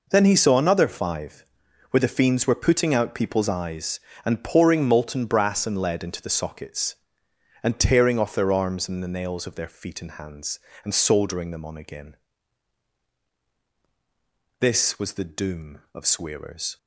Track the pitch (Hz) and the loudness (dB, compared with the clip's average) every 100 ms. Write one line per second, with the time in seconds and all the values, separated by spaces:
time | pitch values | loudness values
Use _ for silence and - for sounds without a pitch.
0 | _ 196 196 196 147 127 160 196 139 - | _ 6 6 6 6 6 4 4 2 0
1 | 90 80 73 - _ _ _ _ _ 131 | -4 -4 -8 -14 _ _ _ _ _ 0
2 | 123 - 131 127 - 120 - 170 165 127 | 2 2 2 2 0 2 2 2 2 0
3 | 117 - 113 110 107 90 85 80 - - | 0 -2 -2 0 0 -2 -4 -6 -8 -10
4 | _ - - 113 - 165 165 160 135 120 | _ -8 -4 -4 2 4 4 4 4 2
5 | 117 135 113 113 104 101 113 98 92 85 | 2 -6 0 2 2 -2 -4 -2 -2 -4
6 | 87 - 92 - 87 - - - - - | -8 -10 -6 -4 -6 -10 -12 -8 -8 -10
7 | _ _ _ _ _ _ 117 117 - 127 | _ _ _ _ _ _ -6 0 4 6
8 | 123 120 104 - 95 95 92 92 - 92 | 4 2 -2 0 2 2 0 -4 -6 -6
9 | 90 90 90 90 92 - 82 _ 92 - | -6 -6 -6 -6 -10 -10 -12 _ -14 -12
10 | 82 - 76 73 71 - _ - 104 - | -14 -14 -16 -12 -12 -12 _ -12 -6 -2
11 | - 104 101 90 85 82 78 78 78 73 | 2 2 2 -4 -6 -10 -10 -14 -14 -16
12 | 73 - _ _ _ _ _ _ _ _ | -16 -20 _ _ _ _ _ _ _ _
13 | _ _ _ _ _ _ _ _ _ _ | _ _ _ _ _ _ _ _ _ _
14 | _ _ _ _ _ _ 123 113 - - | _ _ _ _ _ _ 2 2 -2 -4
15 | 101 - 87 80 98 87 78 73 _ - | -8 -6 -8 -4 -4 -4 -10 -18 _ -6
16 | - - 80 73 73 82 - - | -4 -4 -4 -10 -14 -10 -12 -12